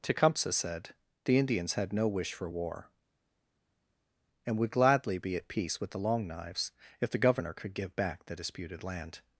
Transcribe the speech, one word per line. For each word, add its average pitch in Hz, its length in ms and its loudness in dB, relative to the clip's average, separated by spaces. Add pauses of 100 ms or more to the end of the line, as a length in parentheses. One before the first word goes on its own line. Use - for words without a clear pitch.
Tecumseh - 520 4
said 85 420 -4 (300)
the 127 120 6
Indians 117 360 2
had 101 200 -2
no 107 140 2
wish 98 260 -2
for 87 160 -6
war, 85 400 -4 (1600)
and 110 140 0
would 113 100 2
gladly 127 480 4
be 92 180 -2
at - 120 -4
peace - 320 -2
with 98 100 -6
the 98 80 -8
Long 107 300 0
Knives 85 440 -8 (300)
if 117 80 -2
the - 80 -2
Governor 104 360 4
could 98 200 -10
give 95 220 -6
back 90 300 -2
the - 100 -8
disputed 87 480 -8
land. 87 380 -8 (180)